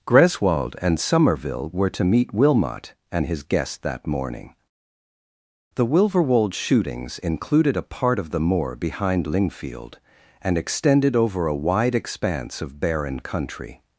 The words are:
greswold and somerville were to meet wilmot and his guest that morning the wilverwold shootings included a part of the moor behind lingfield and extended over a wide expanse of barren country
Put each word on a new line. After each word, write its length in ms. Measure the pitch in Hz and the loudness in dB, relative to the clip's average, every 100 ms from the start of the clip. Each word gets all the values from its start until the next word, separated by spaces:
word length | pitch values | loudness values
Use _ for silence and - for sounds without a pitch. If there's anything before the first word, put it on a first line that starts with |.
| - | 6
greswold 680 | 123 175 - 98 78 62 - | 6 6 4 0 2 -2 -2
and 180 | 90 82 | 0 0
somerville 680 | - 165 143 73 71 62 78 | 2 4 4 2 -4 -6 -6
were 180 | 90 95 | -2 -2
to 120 | - | 0
meet 300 | 92 120 - | 2 2 2
wilmot 640 | 107 143 127 69 52 - _ _ | 2 4 4 0 -6 -16 _ _
and 160 | 87 73 | -4 -2
his 160 | 80 | -4
guest 400 | 71 87 69 - | -2 -2 -2 -6
that 240 | 80 64 78 | -8 -6 -4
morning 480 | 71 65 57 50 _ _ _ _ _ _ _ _ _ _ _ _ | -4 -4 -8 -14 _ _ _ _ _ _ _ _ _ _ _ _
the 100 | - | -2
wilverwold 680 | 117 160 208 185 143 120 107 | 2 2 2 2 2 2 2
shootings 680 | - - 127 78 60 62 - | -2 2 2 2 -6 -10 -6
included 580 | 85 80 - 151 151 92 | -2 -2 0 2 2 -2
a 60 | |
part 360 | - - 123 117 | -6 -4 -2 -2
of 120 | 82 | -2
the 100 | 80 | 0
moor 360 | 82 92 69 62 | 0 0 -2 -4
behind 500 | 80 - 98 92 76 | -6 -2 -2 0 0
lingfield 720 | 87 95 - 69 60 58 - _ _ _ _ | 0 0 -2 -10 -10 -14 -18 _ _ _ _
and 160 | 95 85 | -2 0
extended 580 | - - 151 139 139 120 | -2 0 4 4 4 2
over 300 | 113 95 82 | 0 0 -2
a 100 | 73 | 0
wide 380 | 78 95 123 | 0 0 0
expanse 680 | 117 - - 101 76 60 - | -2 -6 -6 -4 -4 -6 -10
of 180 | 76 71 | -10 -4
barren 400 | 85 80 71 65 | -2 -2 -4 -6
country 640 | - 87 69 - 58 58 _ | -6 -6 -6 -8 -14 -16 _